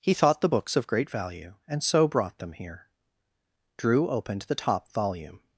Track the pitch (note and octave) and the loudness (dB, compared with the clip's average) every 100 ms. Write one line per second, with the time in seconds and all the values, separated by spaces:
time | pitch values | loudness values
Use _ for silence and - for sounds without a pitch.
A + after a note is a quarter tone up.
0 | - - D3 - F3 A2 - C#3 - A2 | 0 4 4 4 2 2 2 -2 0 -2
1 | C#3 A#2 F#2 F2 E2 G2+ - D3+ - D#3+ | -2 -6 -8 -10 -14 -18 -8 -4 0 2
2 | D#3 C#3 F#2 _ F2+ D#2+ F2 F2 _ _ | 4 2 -2 _ -12 -10 -14 -14 _ _
3 | _ _ _ _ _ _ _ - A#2 B2 | _ _ _ _ _ _ _ -4 0 2
4 | E3+ A#2 - G2 - C#3+ - F#2+ _ - | 0 -4 -4 -8 -6 -4 0 -2 _ -4
5 | G2+ F2 D2+ F2+ _ | -4 -4 -12 -18 _